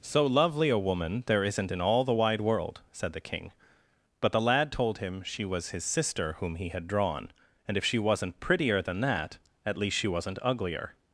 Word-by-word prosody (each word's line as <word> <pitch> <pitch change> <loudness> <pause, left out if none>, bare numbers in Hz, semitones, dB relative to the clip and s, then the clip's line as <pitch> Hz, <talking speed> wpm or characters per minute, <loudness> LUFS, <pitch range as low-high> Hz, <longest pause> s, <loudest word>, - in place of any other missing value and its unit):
"So 150 0 +3
lovely 150 +3 +4
a 115 - +4
woman 95 +3 -2
there 105 -3 +4
isn't 100 -2 -1
in 95 - -3
all 110 +8 +4
the 130 -2 +1
wide 110 -1 +3
world", 110 +1 -1
said - - -5
the - - -7
King. - - -8 0.7
But - - +3
the 110 - +3
lad 135 +5 +4
told 115 -4 -1
him 95 0 -6
she 105 +3 -4
was 90 -3 -4
his 85 -4 -6
sister 150 - 0
whom 85 -3 -6
he 85 0 -6
had 85 -1 -7
drawn, 100 -1 -1 0.4
and - - -1
if - - 0
she 120 - +3
wasn't 100 -4 0
prettier 135 - +3
than - - -4
that, - - -1 0.3
at - - -2
least 100 -1 0
she 110 - +1
wasn't 95 +1 -3
uglier. 120 -10 -2
105 Hz, 210 wpm, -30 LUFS, 95-120 Hz, 0.7 s, lovely